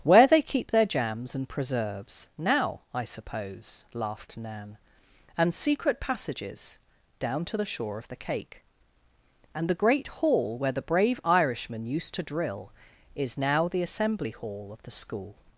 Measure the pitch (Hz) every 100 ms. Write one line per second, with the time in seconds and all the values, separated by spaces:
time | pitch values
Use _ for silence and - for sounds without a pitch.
0 | 143 196 262 320 - 262 - 226 214 139
1 | 113 110 123 135 131 - 131 123 107 101
2 | 113 - - - 170 285 131 - _ 123
3 | 113 - - 113 98 98 - - - 120
4 | 107 107 - - 113 107 104 104 _ _
5 | _ _ _ - 170 170 294 294 311 -
6 | - 233 - 131 98 - - - _ _
7 | _ _ 123 135 170 208 208 - 107 104
8 | - 123 - 127 - - _ _ _ _
9 | _ _ _ _ _ 156 165 175 214 269
10 | - - 320 214 110 120 135 131 - 170
11 | 214 247 165 180 147 117 - 113 113 151
12 | - - 139 147 151 101 98 - - -
13 | _ - 131 139 139 147 170 180 170 -
14 | 214 214 117 - 113 101 101 107 - -
15 | - 107 95 - _